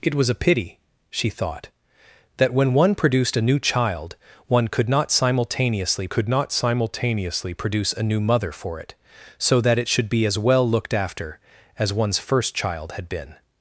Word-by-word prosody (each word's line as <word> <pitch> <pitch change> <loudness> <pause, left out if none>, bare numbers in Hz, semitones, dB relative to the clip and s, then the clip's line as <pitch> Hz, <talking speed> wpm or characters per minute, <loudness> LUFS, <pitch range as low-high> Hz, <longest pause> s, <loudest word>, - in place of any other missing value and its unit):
It 165 -3 -1
was 135 -3 +2
a 125 - +1
pity, 175 - 0 0.3
she - - -1
thought, - - -7 0.7
that 130 -1 +3
when 135 0 +3
one 180 +9 +5
produced 130 -8 +2
a - - +2
new 130 +5 +2
child 100 - -1 0.3
one 120 -2 +3
could 120 +1 -1
not 145 +3 +1
simultaneously 120 -7 +1
could 115 +3 -3
not 135 +3 0
simultaneously 110 -6 -1
produce 105 0 -2
a 110 - -6
new 110 -1 0
mother 105 -4 +1
for 80 +1 -9
it, - - -15 0.4
so 130 -2 +4
that 120 0 +3
it 120 - -2
should 120 -3 +1
be 115 0 +1
as 105 -1 0
well 125 +2 +3
looked 115 +1 -1
after 95 -6 -4 0.4
as 105 -2 0
one's 105 -3 +1
first 130 -4 -1
child 80 -1 -4
had 90 -4 -10
been. - - -9
115 Hz, 180 wpm, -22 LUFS, 100-130 Hz, 0.7 s, one